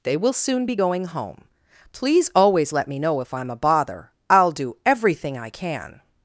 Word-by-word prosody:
They -, -, -1 dB
will 245 Hz, -, +1 dB
soon 255 Hz, -1 st, -1 dB
be 250 Hz, -1 st, -3 dB
going 185 Hz, -3 st, -1 dB
home. 165 Hz, -2 st, -10 dB, 0.5 s
Please 315 Hz, +6 st, +2 dB
always 185 Hz, -6 st, +5 dB
let 140 Hz, -2 st, -2 dB
me 140 Hz, -1 st, -8 dB
know 155 Hz, -2 st, -1 dB
if 125 Hz, 0 st, -10 dB
I'm 130 Hz, -1 st, -7 dB
a 120 Hz, -, -8 dB
bother. 150 Hz, +3 st, 0 dB, 0.2 s
I'll 185 Hz, -2 st, +7 dB
do 135 Hz, -5 st, -8 dB
everything 175 Hz, -, +1 dB
I 115 Hz, -1 st, -11 dB
can!" 155 Hz, +3 st, -9 dB
160 Hz, 190 wpm, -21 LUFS, 140-200 Hz, 0.5 s, I'll